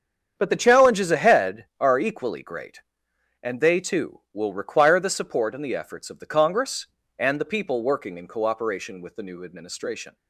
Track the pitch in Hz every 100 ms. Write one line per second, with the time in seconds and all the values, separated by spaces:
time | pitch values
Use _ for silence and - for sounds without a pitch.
0 | _ _ _ _ 190 185 233 254 262 196
1 | 180 151 196 170 95 104 - _ 135 127
2 | 214 220 123 76 - 82 55 - _ _
3 | _ _ _ _ 123 123 156 180 180 175
4 | 117 - _ 101 107 92 - 160 147 180
5 | 180 - 185 135 110 127 147 87 - 85
6 | - 85 - 151 156 196 262 - - _
7 | _ - 131 147 151 214 185 123 117 143
8 | 107 87 87 117 110 113 110 95 - 92
9 | 87 - 95 90 90 87 85 - 123 110
10 | - _